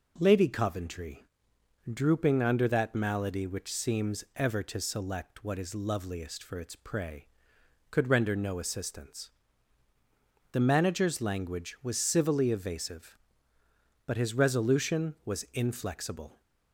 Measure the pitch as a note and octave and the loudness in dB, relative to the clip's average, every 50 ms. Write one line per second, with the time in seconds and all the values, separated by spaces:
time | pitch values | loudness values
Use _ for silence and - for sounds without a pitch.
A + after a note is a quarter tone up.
0 | _ _ _ - E3 G3 G#3 G3 F#3+ C3 - - A#2 G2+ F2+ F#2 F2 E2+ - - | _ _ _ 2 6 6 8 8 6 2 4 0 0 0 0 -4 -8 -8 -8 -8
1 | F2 D#2+ C#2 - - _ _ _ _ _ _ _ _ _ _ _ _ B2+ A2+ A2+ | -10 -10 -12 -14 -20 _ _ _ _ _ _ _ _ _ _ _ _ -10 -4 0
2 | C3+ D3+ - - - D3 C#3 C3 A#2+ A#2+ A#2+ A#2+ B2 A#2 A#2+ A2+ A2+ A2 - A2 | 4 4 4 4 4 4 4 4 4 4 4 4 4 4 4 2 2 0 0 0
3 | G#2+ G#2 G#2 G#2 G2+ G2+ F#2+ G2 F#2+ F#2 F#2 F#2+ _ - - - - B2 A2+ A2 | 0 2 0 0 0 -2 -2 -2 -4 -4 -6 -6 _ -6 -8 -4 -2 0 0 0
4 | G#2+ G#2 G#2 - - _ _ - C#3 B2+ A2 G#2 F#2+ - - G#2 - - - A2 | 0 -2 -4 -6 -10 _ _ -2 -2 0 0 -2 -4 -4 -6 -6 -4 -4 -4 -4
5 | F#2+ F#2+ F#2+ F2+ - _ _ - A2 G#2 G2 F#2 F#2+ F2 - G#2+ G2+ G#2 G#2 G2 | -4 -4 -6 -6 -8 _ _ -10 -6 -6 -6 -6 -6 -8 -6 -6 -2 -2 -2 -2
6 | F2+ F2+ F2+ E2+ D#2+ D#2 - - - - - F2 E2 - - _ _ - - G#2+ | -4 -6 -8 -8 -8 -10 -12 -14 -12 -10 -10 -10 -10 -10 -14 _ _ -6 -4 -4
7 | F2+ D#2+ D2+ C#2+ - _ _ _ _ _ _ _ _ _ _ _ _ _ - D3 | -4 -4 -8 -12 -16 _ _ _ _ _ _ _ _ _ _ _ _ _ -2 0
8 | C3+ B2 C3 A#2+ A2+ G#2 G#2 G2+ G2+ G2 F#2 F2 E2+ - - G2+ F2+ - - - | 2 4 4 4 4 2 0 0 -2 -2 -4 -4 -6 -6 -6 -6 -8 -10 -10 -12
9 | C#2+ - - - - - _ _ _ _ _ _ _ _ _ _ _ _ _ _ | -18 -16 -16 -18 -18 -18 _ _ _ _ _ _ _ _ _ _ _ _ _ _
10 | _ _ _ _ _ _ _ _ _ _ - B2+ B2 B2+ C#3 D#3 E3+ F#3+ E3+ - | _ _ _ _ _ _ _ _ _ _ 0 2 4 6 6 6 4 4 2 2
11 | F#3+ F3 C#3+ - A#2 G#2 G2 F#2+ F#2+ F2 F2+ F2 E2+ - - _ - B2 A2 - | 0 0 0 -2 -2 -2 -2 -2 -4 -4 -6 -6 -6 -10 -16 _ -8 -6 -4 -2
12 | - - - E3+ D#3 D#3+ D3 C#3 C3+ B2 A2+ G2+ F#2 G2 E2+ D#2+ - - F2 D#2+ | -2 2 2 4 4 4 2 2 4 2 2 0 -2 -6 -6 -6 -8 -10 -10 -14
13 | - - - _ _ _ _ _ _ _ _ _ _ _ _ _ _ _ _ _ | -16 -20 -20 _ _ _ _ _ _ _ _ _ _ _ _ _ _ _ _ _
14 | _ - A#2+ A2 A#2+ A2 A2 B2 C#3 C3+ B2+ B2+ A2 A#2 C3 C#3+ - - E3 D#3+ | _ -4 -2 0 0 0 4 4 4 4 4 2 4 4 4 4 4 0 0 0
15 | D#3+ D#3 D3+ _ _ - G2+ - - _ - B2+ A#2+ B2 A#2 - - G2 E2+ - | 0 -2 -6 _ _ -4 -4 -4 -6 _ -4 0 0 0 -2 -2 -6 -8 -6 -6
16 | - - F2 D2+ D#2 D2 - _ _ _ _ _ _ _ | -8 -10 -8 -10 -12 -14 -18 _ _ _ _ _ _ _